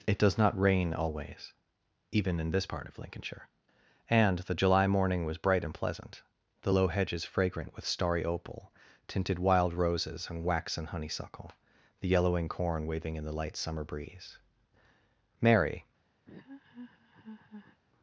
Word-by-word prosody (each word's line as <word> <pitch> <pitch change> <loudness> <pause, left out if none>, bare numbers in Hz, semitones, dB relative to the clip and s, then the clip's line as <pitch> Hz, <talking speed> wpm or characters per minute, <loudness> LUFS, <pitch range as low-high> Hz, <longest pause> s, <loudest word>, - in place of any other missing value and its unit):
It 105 -1 +2
does 100 -2 +4
not 105 -3 +4
rain 95 -3 +4
always, 75 -3 -6 0.6
even 95 -5 +1
in 80 0 -2
this 95 +1 +1
part - - -8
of - - -21
Lincolnshire; - - -11 0.6
and 110 -6 +5
the 90 +1 -4
July 95 +2 +5
morning 95 -3 +2
was 80 0 -4
bright 95 0 +2
and 80 - -6
pleasant, - - -6 0.4
the 95 - 0
low 95 -1 +5
hedges 85 -1 -1
fragrant 95 -1 -2
with - - -13
starry 85 -1 0
opal 85 +1 -6 0.4
tinted 95 -1 -2
wild 90 -2 +4
roses 85 -1 -1
and 85 -1 -7
waxen 80 -2 -1
honeysuckle, 80 -2 -8 0.5
the - - -4
yellowing 90 -2 +3
corn 80 -3 -3
waving 80 0 -4
in 75 - -7
the 75 - -6
light 80 0 -5
summer 80 -2 -4
breeze. 75 +4 -11 1.0
Mary 115 -4 +4
90 Hz, 140 wpm, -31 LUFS, 80-95 Hz, 1.0 s, and